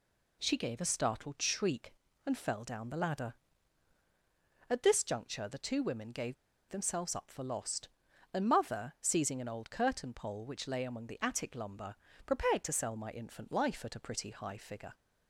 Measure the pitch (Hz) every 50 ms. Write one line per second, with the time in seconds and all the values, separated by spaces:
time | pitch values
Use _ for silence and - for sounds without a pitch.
0 | _ _ _ _ _ _ _ _ - - 294 - - 123 117 - 180 - - -
1 | 147 117 110 - - 143 143 - - - - - 214 190 135 113 - - - _
2 | _ _ _ _ _ 277 262 - - - 117 104 120 - 123 107 110 120 147 160
3 | 175 170 147 - 127 117 - _ _ _ _ _ _ _ _ _ _ _ _ _
4 | _ _ _ _ _ _ _ _ _ _ _ _ - _ 240 240 - 392 427 -
5 | - - 135 113 - - - - 107 104 - 135 - - 262 277 269 196 131 110
6 | 107 117 120 - 120 120 131 _ _ _ _ _ _ _ - 196 - - - 175
7 | 175 - - - - - - - 131 131 120 104 - - - - - - _ _
8 | _ _ _ - - _ - 190 190 220 294 392 349 - 117 104 107 139 - _
9 | - - - 170 147 - 139 127 123 120 117 113 113 - - - 240 262 254 -
10 | - 127 117 - - 107 101 104 110 131 135 - - 139 131 127 127 127 120 113
11 | 113 117 - - - 247 254 - - - - 127 110 101 98 92 92 98 104 _
12 | _ - - - - - 269 - - 508 415 208 - - 151 - - 117 113 110
13 | 110 110 - 117 117 - - - 110 - 139 196 285 269 - - - 117 - 117
14 | - - 113 - - 104 107 - 110 101 98 107 - - 104 98 - 92 - _
15 | _ _ _ _ _